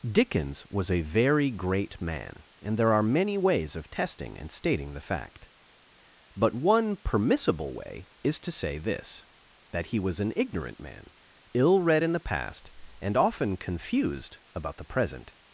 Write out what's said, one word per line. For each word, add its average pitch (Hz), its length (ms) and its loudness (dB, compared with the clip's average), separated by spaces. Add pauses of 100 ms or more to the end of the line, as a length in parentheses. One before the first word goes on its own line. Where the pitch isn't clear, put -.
Dickens 92 600 2
was 95 200 -2
a 90 120 4
very 127 500 2
great 95 500 -2
man, 76 400 -6 (180)
and 107 180 -2
there 113 140 4
are 107 120 6
many 180 340 2
ways 160 380 2
of 80 140 -8
testing - 460 -6
and 69 160 -10
stating 73 420 -2
the 71 80 -10
fact. - 480 -8 (840)
But 107 200 2
one 208 400 2
permissible 95 800 0
way 50 320 -12 (160)
is 151 160 0
to - 120 -4
say 73 280 0
this, - 460 -4 (460)
that 85 160 -2
he 113 120 0
was 90 200 0
an 101 160 0
ignorant 87 440 -4
man, - 260 -14 (480)
ill 175 300 6
read 160 200 4
in 165 120 2
the 170 60 -2
past, - 500 -6 (320)
and 104 160 0
often 131 400 2
confused 87 800 -4 (180)
about 78 220 -6
the - 80 -12
present. 76 480 -4 (200)